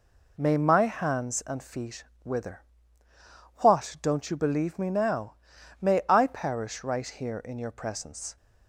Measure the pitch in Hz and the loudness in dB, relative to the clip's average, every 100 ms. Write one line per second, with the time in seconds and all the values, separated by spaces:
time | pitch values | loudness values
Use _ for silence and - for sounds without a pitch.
0 | _ _ _ - 147 151 151 170 226 - | _ _ _ -2 2 4 6 6 4 -2
1 | 160 131 123 - - 135 - 131 117 - | -2 -2 -4 -8 -6 -10 -8 -10 -8 -12
2 | - _ 123 127 104 92 _ _ _ _ | -20 _ -6 -4 -6 -14 _ _ _ _
3 | _ _ - - - _ 233 165 - - | _ _ -20 -20 -20 _ 6 6 0 -6
4 | 156 147 - 151 151 143 165 - 185 196 | -2 -2 -4 -2 0 0 -2 -4 -4 0
5 | 220 139 107 _ _ - - - 190 190 | 0 -2 -6 _ _ -20 -20 -2 2 2
6 | - 196 262 - 151 120 110 - 135 127 | 6 6 6 0 -4 -2 -4 -8 -4 -4
7 | 123 - 123 110 123 123 117 - 113 104 | -4 -8 -6 -6 -8 -8 -8 -8 -8 -8
8 | 80 73 - - _ _ | -12 -14 -14 -16 _ _